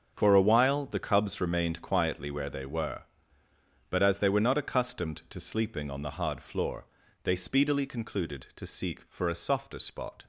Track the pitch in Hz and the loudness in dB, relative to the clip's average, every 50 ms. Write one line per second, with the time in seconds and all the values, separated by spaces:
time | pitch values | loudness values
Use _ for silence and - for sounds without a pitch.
0 | _ _ _ - 107 104 101 98 95 101 110 120 127 135 139 147 143 - 107 95 | _ _ _ 2 4 6 8 8 8 8 6 6 6 4 2 -2 -4 -4 -6 -6
1 | - - 104 101 107 98 - - 92 85 87 87 85 85 82 - - - 98 92 | 0 2 2 2 2 0 -4 -2 -2 0 0 0 0 0 -2 -6 -4 0 0 2
2 | 85 80 - - 71 73 71 73 71 69 67 69 67 67 73 82 78 71 58 - | 2 0 -2 -4 -6 -6 -4 -4 -6 -6 -6 -8 -8 -4 -4 -2 -2 -2 -6 -10
3 | - _ _ _ _ _ _ _ _ _ _ _ _ _ _ _ _ _ - 90 | -14 _ _ _ _ _ _ _ _ _ _ _ _ _ _ _ _ _ 0 4
4 | 98 101 95 - 104 98 98 104 107 120 139 151 143 - - 131 120 - - - | 4 4 4 4 2 4 4 4 2 2 0 0 -2 0 0 0 0 0 -4 -4
5 | 85 80 78 - - - - 90 - - - 110 113 - - 82 73 71 69 69 | -4 -4 -4 -8 -12 -12 -10 -8 -6 -2 0 0 -2 0 -2 -6 -6 -6 -6 -6
6 | 73 73 69 - 87 78 73 - - - - 95 87 73 62 57 - _ _ _ | -6 -6 -4 -2 -2 -2 -2 -6 -10 -6 -2 -2 -2 -2 -2 -6 -12 _ _ _
7 | _ _ _ _ _ 92 92 90 - - - 135 143 147 143 143 139 135 - 120 | _ _ _ _ _ -2 0 0 -2 0 2 2 2 4 2 0 -2 -4 -4 -6
8 | 110 - - 101 85 73 71 67 - - - - - - - - 95 90 73 - | -6 -4 -2 -2 -2 -2 -4 -10 -10 -16 -12 -10 -10 -8 -6 -4 -4 -4 -6 -6
9 | - _ _ - 92 85 85 - - - 139 131 - - - 69 - - - 67 | -14 _ _ -2 -2 -2 -2 -4 -2 -2 -2 -2 -4 -10 -8 -6 -6 -6 -6 -8
10 | 64 53 - - - | -10 -10 -10 -16 -20